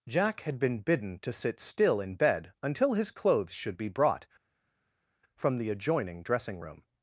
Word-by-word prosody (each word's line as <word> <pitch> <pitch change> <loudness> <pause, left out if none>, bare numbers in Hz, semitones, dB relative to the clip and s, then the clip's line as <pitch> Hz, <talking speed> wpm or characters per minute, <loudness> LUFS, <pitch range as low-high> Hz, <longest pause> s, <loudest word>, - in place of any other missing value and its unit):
Jack 205 +6 +2
had 150 -4 -5
been 125 -2 +1
bidden 100 - 0
to - - -5
sit - - -3
still 100 - +3
in 95 -1 -8
bed 90 0 +2
until 230 - +2
his 220 0 0
clothes 95 - +2
should 90 +1 -6
be 105 +3 -5
brought; - - +2 1.1
from 130 -3 +1
the 110 -2 -2
adjoining 100 - -1
dressing 115 -4 -2
room. 80 -2 -14
110 Hz, 170 wpm, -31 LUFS, 95-150 Hz, 1.1 s, still